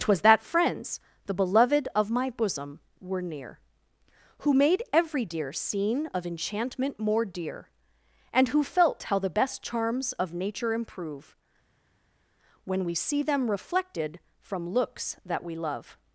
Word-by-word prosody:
'Twas 200 -5 +3
that 220 +1 +9
friends, 345 +1 0 0.3
the 195 - -1
beloved 225 +10 +4
of 210 0 +2
my 250 +3 0
bosom, 150 - -3 0.2
were 185 0 -4
near, 155 -6 -8 0.8
Who 295 - +3
made 290 +9 +5
every 310 -6 +3
dear 160 -7 -5
scene 215 - -1
of 180 -1 -3
enchantment 230 - -3
more 220 +1 +2
dear, 175 -5 -8 0.6
And 260 0 +5
who 300 0 +3
felt 340 +3 +3
how 200 - +1
the 190 -1 -2
best 260 +9 0
charms 235 +3 -1
of 180 -7 -3
nature 210 +5 -2
improve, 170 -11 -7 1.3
When 190 0 -1
we 170 -1 -2
see 290 - +1
them 280 -5 +1
reflected 205 - -2 0.2
from 180 -1 -6
looks 250 -2 -1
that 175 -2 -3
we 170 -1 -7
love. 160 -3 -6
215 Hz, 145 wpm, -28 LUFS, 180-260 Hz, 1.3 s, that